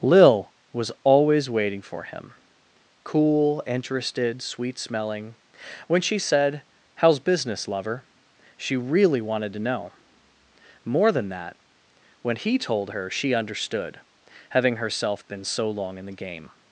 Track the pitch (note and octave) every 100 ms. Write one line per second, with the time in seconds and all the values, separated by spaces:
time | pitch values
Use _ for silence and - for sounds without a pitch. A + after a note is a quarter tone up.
0 | B2 F#3 D#3+ G#2+ - _ _ B2 A2+ -
1 | C#3 C#3 D3+ D3+ C3 A2+ G#2 G2 - -
2 | - - - - _ _ _ _ _ _
3 | - D#3 D3+ D3+ D3 D3+ B2 B2 - C3
4 | B2 - A#2+ B2 - - B2 B2+ - A2+
5 | G#2+ G#2+ A2 A2+ _ - - - - F3
6 | - G#3+ - C#3+ C#3+ C#3+ _ _ _ -
7 | E3 C#3+ F3+ F3+ B2 G2+ - G2 G2+ B2+
8 | _ _ _ _ _ _ - C3 B2 E3+
9 | F#3+ C3 G#2+ G#2+ G#2+ G#2 A2 A#2+ F#2 _
10 | _ _ _ _ _ _ - - - C#3
11 | A3 D#3 G2 F#2 F2 - _ _ _ _
12 | _ _ A#2+ A2+ G#3+ B3+ - A2 G2 G#2+
13 | F#2 - C#3 A#2+ G#2+ G#2+ - G#2+ E2 -
14 | _ _ _ - - C3 B2 A2+ A2+ -
15 | G#2+ G#2 - G2+ G2 - A2 G#2 F#2+ F#2+
16 | G2 G2 F#2+ E2+ D#2 _ _